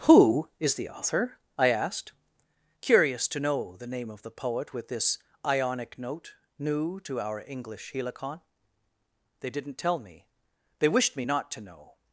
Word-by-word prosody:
Who 320 - +10
is - - +3
the - - -6
author?" - - -1 0.2
I - - +7
asked, - - 0 0.7
curious 145 - +5
to 145 - -4
know 140 -11 -2
the 120 - -12
name 120 -1 -6
of 105 -1 -14
the 115 - -11
poet 120 +1 -4
with - - -7
this - - +1 0.3
Ionic 130 -4 -1
note, 140 +7 -8 0.2
new 150 +5 -2
to 135 -9 -5
our 105 0 -4
English 120 -7 -10
Helicon." 135 +4 -6 1.0
They 130 - -5
didn't 140 -1 -7
tell 175 -1 0
me. 90 - -19 0.5
They 150 - +5
wished 250 - +4
me 130 -3 -4
not 145 +3 -1
to - - -6
know. 90 -7 -18
130 Hz, 165 wpm, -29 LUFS, 115-145 Hz, 1.0 s, Who